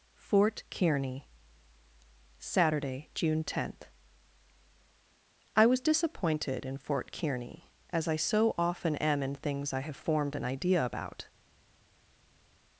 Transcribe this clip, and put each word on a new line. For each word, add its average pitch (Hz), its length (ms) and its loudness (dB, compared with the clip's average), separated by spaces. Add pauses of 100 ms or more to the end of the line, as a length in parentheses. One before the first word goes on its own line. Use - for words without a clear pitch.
(140)
FORT - 540 2
KEARNEY. 135 580 0 (1120)
Saturday, 151 720 0
June 156 300 0
tenth. - 420 -6 (1700)
I 220 120 8
was 254 120 4
disappointed 165 880 0
in 135 140 -6
Fort - 320 -4
Kearney, 123 600 -4 (180)
as 165 180 -2
I 156 80 0
so 214 420 2
often 170 400 0
am 147 240 0
in 139 140 -4
things 143 380 -4
I 131 80 -2
have 156 140 -8
formed 147 400 0
an 120 100 -4
idea 135 400 0
about. - 420 -8 (1500)